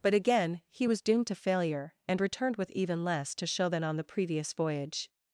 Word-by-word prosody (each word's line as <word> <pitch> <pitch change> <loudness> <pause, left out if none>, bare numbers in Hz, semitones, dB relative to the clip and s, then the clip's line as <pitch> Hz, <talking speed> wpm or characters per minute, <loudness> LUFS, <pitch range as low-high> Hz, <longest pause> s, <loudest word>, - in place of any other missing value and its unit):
But 200 0 +5
again 200 -6 +3
he 240 +9 -1
was 225 -4 +2
doomed 230 +2 +4
to 200 - -2
failure 170 -6 0
and 185 +1 +1
returned 240 +5 0
with 190 -2 -3
even 175 -3 -1
less 160 -6 -1
to 175 - -4
show 180 +2 +2
than 170 -2 -1
on 155 0 -1
the 160 - -3
previous 160 -3 -2
voyage. 155 -2 -2
180 Hz, 215 wpm, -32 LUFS, 160-200 Hz, -, But